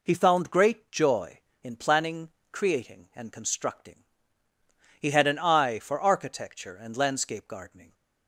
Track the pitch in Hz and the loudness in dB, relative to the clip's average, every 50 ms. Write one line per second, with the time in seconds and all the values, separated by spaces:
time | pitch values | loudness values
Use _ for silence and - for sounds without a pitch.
0 | _ - 175 170 - 185 180 180 175 - - 180 202 220 233 - _ _ - - | _ 0 0 4 4 4 4 4 0 0 4 4 4 4 4 -2 _ _ -2 2
1 | 156 143 123 104 87 71 - _ _ _ _ _ _ 127 117 _ - - 151 156 | 2 2 2 0 -2 -8 -16 _ _ _ _ _ _ -14 -14 _ 0 2 2 2
2 | 160 165 165 165 165 160 _ _ _ _ - - 208 190 165 127 107 - - 95 | 2 -4 -8 -10 -14 -16 _ _ _ _ -8 -2 0 0 0 -2 -4 -10 -20 -20
3 | 87 _ _ - 117 110 - 120 110 - - - - 127 - _ _ - 80 _ | -20 _ _ -14 -14 -14 -14 -10 -6 -6 -6 -4 -4 -6 -6 _ _ -20 -20 _
4 | _ _ _ _ _ _ _ _ _ _ _ _ _ _ _ _ _ _ _ _ | _ _ _ _ _ _ _ _ _ _ _ _ _ _ _ _ _ _ _ _
5 | - 147 143 147 143 143 143 151 170 175 160 156 139 123 113 104 - - 143 143 | -4 2 4 4 4 4 0 0 2 4 4 4 4 2 -2 -6 -6 -6 -6 0
6 | 175 196 190 - - 131 - - 113 92 - - - 101 87 98 110 113 113 120 | 2 2 2 2 -2 -12 -12 -12 -14 -12 -14 -16 -14 -14 -14 -14 -14 -12 -2 -2
7 | 139 139 135 131 - - 120 101 _ - 110 95 90 - _ 92 87 _ _ _ | 0 0 0 -4 -6 -6 -8 -10 _ -14 -14 -14 -14 -16 _ -20 -20 _ _ _
8 | _ _ _ _ _ | _ _ _ _ _